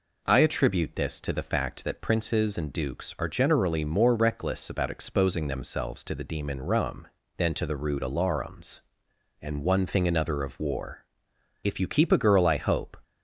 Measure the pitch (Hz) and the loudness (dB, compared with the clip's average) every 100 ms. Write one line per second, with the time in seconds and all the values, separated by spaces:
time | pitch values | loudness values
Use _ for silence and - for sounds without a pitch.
0 | _ _ - 110 156 - 127 92 76 - | _ _ 2 4 4 2 2 2 -2 -2
1 | 71 - - 76 - 71 65 - 73 - | -2 0 -2 -4 -2 -4 -2 -6 -6 -6
2 | - 113 - 113 107 101 76 82 71 - | -2 0 2 2 0 0 -2 -2 -4 -4
3 | - - 85 - 139 147 92 80 76 85 | -8 -4 -4 0 2 2 2 0 0 2
4 | 120 113 113 - 78 73 - 73 65 - | 2 4 0 0 -2 -2 -2 -2 -4 -2
5 | - - 95 85 76 65 64 - 60 58 | -2 2 2 2 -2 -2 -2 -2 -4 -6
6 | - 71 69 78 73 69 73 113 73 - | -6 -6 -4 -4 -4 -4 0 0 0 -6
7 | - _ _ - 85 78 76 73 73 71 | -18 _ _ -2 0 0 -2 -2 0 0
8 | 64 73 92 73 - - - - _ _ | 0 0 0 0 -4 -8 -4 -4 _ _
9 | _ _ _ _ 73 73 76 95 92 98 | _ _ _ _ -6 -2 2 2 2 2
10 | 87 85 78 71 69 - 76 62 50 - | 2 2 0 -2 -4 -4 -4 -2 -6 -14
11 | _ _ _ _ _ _ 101 - 92 - | _ _ _ _ _ _ -6 -2 0 2
12 | 160 156 110 98 87 73 - 78 53 - | 2 4 4 6 4 2 0 0 -2 -16
13 | _ _ | _ _